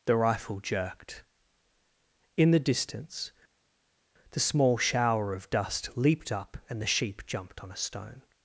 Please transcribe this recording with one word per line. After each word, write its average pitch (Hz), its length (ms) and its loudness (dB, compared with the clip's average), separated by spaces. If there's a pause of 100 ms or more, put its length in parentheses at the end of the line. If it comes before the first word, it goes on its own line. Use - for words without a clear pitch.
The 117 100 4
rifle 113 440 0
jerked. - 640 -6 (1120)
In 165 160 8
the 165 80 8
distance, - 720 -2 (1000)
the - 100 -4
small 131 360 4
shower 113 560 2
of 95 180 -8
dust - 460 -2
leaped 151 340 2
up 98 260 -6 (120)
and 113 120 -6
the 107 60 -4
sheep - 400 -2
jumped - 360 -8
on 95 80 -14
a 95 60 -12
stone. 107 460 -10 (220)